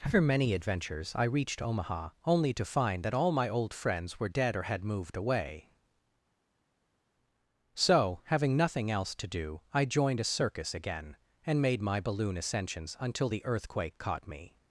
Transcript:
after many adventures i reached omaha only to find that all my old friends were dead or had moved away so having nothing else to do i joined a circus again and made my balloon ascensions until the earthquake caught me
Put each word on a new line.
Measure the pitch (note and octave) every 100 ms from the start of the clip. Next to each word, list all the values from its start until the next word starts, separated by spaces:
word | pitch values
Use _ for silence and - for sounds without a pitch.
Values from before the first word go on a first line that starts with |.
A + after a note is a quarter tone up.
after | - G#3+
many | D3+ C3+ C3
adventures | F#2 G#2+ F#2 - D#2 D#2
i | -
reached | A#2+ C#3+ C3+ -
omaha | A#2 A2 F2 E2+ D#2+ _
only | - E3+ D3
to | A#2+
find | - C#3+ A#2+ F#2
that | G#2+
all | B2+ F3
my | D3+ B2
old | A#2+ A2
friends | - B2+ F2 F2 -
were | G#2
dead | C3+ B2
or | G2+
had | F#2 G2+
moved | G#2 G#2 F2
away | F#2+ A2 B2 D2 D2+ - _ _ _ _ _ _ _ _ _ _ _ _ _ _ _ _ _ _ _ _
so | - - E3+ G2 F2 -
having | D3+ C#3+ C3+
nothing | E3 C3+ G#2+
else | G#2 F#2+ -
to | F#2
do | F2+ D#2 D#2 _
i | C#3+ C#3
joined | D3 C#3 B2
a | -
circus | - A#2+ - -
again | E2 F#2+ D#2+ D2+ - _ _
and | - D3
made | C3+ B2
my | G2+ G2+
balloon | A2 G2+ G#2 F2+
ascensions | - G#2+ F#2 F2 D#2+ -
until | B2+ - C3
the | A2 -
earthquake | A2+ - - E2+ _
caught | G#2 E2 -
me | D2+ F2 _ _